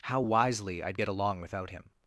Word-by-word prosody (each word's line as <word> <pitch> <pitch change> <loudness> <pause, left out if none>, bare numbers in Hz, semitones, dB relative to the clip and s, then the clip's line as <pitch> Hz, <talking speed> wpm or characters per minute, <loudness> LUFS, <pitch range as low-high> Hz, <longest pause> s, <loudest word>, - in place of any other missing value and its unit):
How 130 0 0
wisely 110 -6 +2
I'd 95 - -5
get 105 - 0
along 100 -2 -1
without 95 +2 -7
him! - - -15
100 Hz, 205 wpm, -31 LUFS, 95-115 Hz, -, wisely